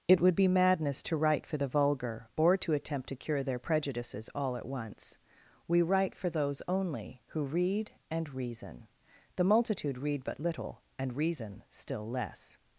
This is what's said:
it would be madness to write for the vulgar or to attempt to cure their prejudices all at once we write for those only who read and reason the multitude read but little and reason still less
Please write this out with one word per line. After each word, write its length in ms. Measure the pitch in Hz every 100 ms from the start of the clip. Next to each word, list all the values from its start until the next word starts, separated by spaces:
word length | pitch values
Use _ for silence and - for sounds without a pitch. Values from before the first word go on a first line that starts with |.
| -
it 120 | 185
would 160 | 180
be 120 | 170 190
madness 560 | 185 185 175 151 135
to 120 | -
write 300 | 160 156 151
for 120 | - 143
the 100 | 135
vulgar 640 | 147 143 143 120 113 117
or 220 | - 160 185
to 160 | -
attempt 360 | 147 - 143 -
to 60 |
cure 280 | 135 - 147
their 160 | 135 123
prejudices 720 | - 156 139 120 117 117 113
all 220 | - 135 123
at 80 |
once 520 | - 131 113 - - - _ _ _ _ -
we 140 | 175
write 340 | 165 190 190
for 140 | - 175
those 320 | 160 143 139 -
only 540 | 190 185 127 98 - _
who 160 | 160
read 480 | 139 165 180 202 214 - _
and 240 | 165 156
reason 540 | 131 123 117 95 62 113 _ _ - _
the 80 | -
multitude 560 | 180 220 233 196 147 127
read 260 | 147 143
but 160 | - -
little 400 | 165 160 85 57 _ -
and 200 | 131 120
reason 460 | 160 165 107 101 -
still 400 | - - 120 107
less 480 | 123 104 - - - _